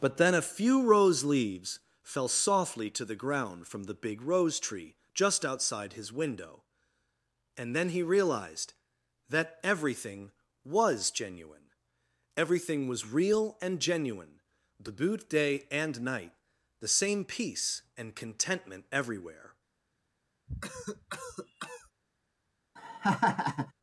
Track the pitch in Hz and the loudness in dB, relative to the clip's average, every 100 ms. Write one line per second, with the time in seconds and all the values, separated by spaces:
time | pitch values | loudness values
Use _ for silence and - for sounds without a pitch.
0 | 135 - 175 175 - - 226 262 240 208 | 0 4 6 6 0 0 4 4 8 8
1 | 196 151 143 143 110 92 92 - _ _ | 8 6 2 2 2 -2 -8 -12 _ _
2 | - 143 127 - - 196 170 - 107 - | -6 -2 0 2 4 4 2 -2 -6 -4
3 | 110 107 127 143 113 87 85 104 101 98 | -6 -4 -2 0 -2 -6 -10 -10 -8 -6
4 | 113 104 131 180 165 - - 98 80 _ | -6 -6 0 2 2 0 -4 -8 -12 _
5 | _ - 196 190 147 131 - 107 101 113 | _ 0 2 2 -2 -2 -2 -2 -6 -10
6 | 101 120 156 101 82 69 _ _ _ _ | -10 -4 -4 -4 -12 -18 _ _ _ _
7 | _ _ _ _ _ - 120 143 180 175 | _ _ _ _ _ -10 -2 0 0 0
8 | 165 196 185 117 87 78 - _ _ _ | 2 4 4 0 -4 -10 -10 _ _ _
9 | _ _ _ 147 160 - 185 196 147 117 | _ _ _ 0 0 -2 0 2 0 -2
10 | 110 98 98 _ _ _ 127 180 220 120 | -8 -10 -14 _ _ _ -2 2 4 2
11 | 92 - 104 87 80 73 73 _ _ _ | 0 -2 -6 -8 -16 -20 _ _ _ _
12 | _ _ _ - 160 175 - 147 131 120 | _ _ _ -2 2 2 0 -2 -2 -4
13 | 107 135 190 214 220 - 185 180 147 170 | -2 2 4 2 0 -4 -4 -2 0 0
14 | 139 101 78 73 _ _ _ _ 98 104 | -2 -6 -12 -20 _ _ _ _ -16 -2
15 | 170 214 - 151 143 143 - 143 156 120 | 0 0 0 2 4 0 -2 -2 -2 -2
16 | 127 123 85 _ _ _ _ _ 110 - | -2 -4 -6 _ _ _ _ _ 0 2
17 | 196 208 185 - 202 - - - _ - | 2 0 -2 -4 -4 -2 -4 -4 _ -14
18 | 113 - 113 107 - 185 - 95 - 135 | -12 -10 -12 -4 -2 -2 -4 -16 -4 -2
19 | 120 104 85 76 - _ _ _ _ _ | -2 -4 -6 -16 -20 _ _ _ _ _
20 | _ _ _ _ - - 508 508 466 427 | _ _ _ _ -10 -10 -8 -10 -10 -10
21 | _ 494 508 453 - _ 480 494 - _ | _ -12 -10 -12 -14 _ -14 -14 -18 _
22 | _ _ _ _ _ _ _ - - - | _ _ _ _ _ _ _ -20 -18 -2
23 | 202 - 226 190 - - - _ | 0 4 2 2 -2 -2 -8 _